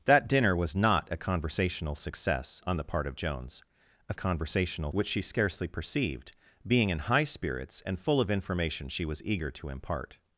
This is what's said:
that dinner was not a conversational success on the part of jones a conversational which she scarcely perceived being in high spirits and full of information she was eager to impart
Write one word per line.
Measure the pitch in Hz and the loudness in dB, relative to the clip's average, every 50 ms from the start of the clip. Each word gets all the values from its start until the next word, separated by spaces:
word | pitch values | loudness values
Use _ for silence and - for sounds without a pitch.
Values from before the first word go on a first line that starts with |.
| _ | _
that | - 143 143 - | 8 6 6 6
dinner | - 135 135 123 101 90 | 4 4 4 6 6 4
was | 85 87 80 80 | 4 2 2 2
not | 95 104 113 101 78 - - | 4 4 6 4 4 2 -2
a | 87 | -6
conversational | 82 - - 92 85 73 82 - - 92 87 - - 85 76 73 | -4 -2 0 0 0 0 -2 0 0 0 0 0 -4 -4 -4 -4
success | - - 85 - - - - 78 64 65 - - - - | -4 -6 -8 -6 -2 0 0 0 0 -2 -6 -8 -6 -2
on | 90 92 | -2 -2
the | 80 73 | -2 -2
part | - - 80 71 | -2 -2 -2 -2
of | 69 67 | -2 -4
jones | - 95 80 71 64 64 65 - - - _ _ _ _ _ _ _ _ - | -4 -4 -4 -4 -4 -8 -10 -12 -14 -16 _ _ _ _ _ _ _ _ -10
a | - | -8
conversational | - - 95 87 73 78 - - 98 90 - - - 78 76 | -2 0 0 0 0 -2 0 2 0 0 0 -2 -4 -6 -2
which | 82 98 101 - | 0 0 0 0
she | - 104 | 0 -2
scarcely | 92 - - 123 107 95 - - 92 85 | -2 0 0 2 0 0 0 -4 -6 -6
perceived | - 85 80 - - 147 131 85 67 64 - - - _ _ - _ _ - | -4 -6 -6 -4 -2 -2 -2 -2 -4 -8 -12 -18 -20 _ _ -20 _ _ 0
being | - 120 123 110 98 | 2 4 4 4 4
in | 87 78 | 2 0
high | 76 - 120 143 156 | 0 2 2 2 2
spirits | 151 - - - 78 64 64 67 - - - - | 0 -2 -4 -4 -4 -4 -4 -8 -10 -12 -10 -6
and | - 95 - | -6 -6 -2
full | - 147 147 139 | 0 2 2 2
of | 117 - | 2 2
information | 104 98 - - 95 87 85 78 - - 69 67 | 0 -2 0 -2 -2 0 0 -2 -2 -6 -8 -8
she | - - 85 | -4 -4 -4
was | 78 76 - - | -2 -4 -4 -2
eager | - 107 87 78 69 | -4 -4 -2 -4 -6
to | - - - 73 | -8 -8 -10 -10
impart | 67 67 - - 85 67 - _ - _ _ _ _ | -10 -10 -6 -6 -6 -6 -6 _ -16 _ _ _ _